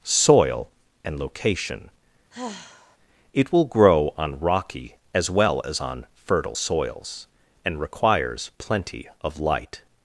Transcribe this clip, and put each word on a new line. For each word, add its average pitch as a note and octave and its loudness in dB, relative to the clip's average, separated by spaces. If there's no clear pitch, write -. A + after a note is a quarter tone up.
Soil C#2+ 4
and D2+ -8
location: C#2 -4
It C3+ 0
will E3+ 4
grow F2 6
on D2 -6
rocky E2+ -4
as F2+ 0
well F#2 2
as D2+ -6
on B1+ -8
fertile D#2 -2
soils - -6
and D#2+ -4
requires D2 -2
plenty - -6
of D#2 -6
light. D2+ -2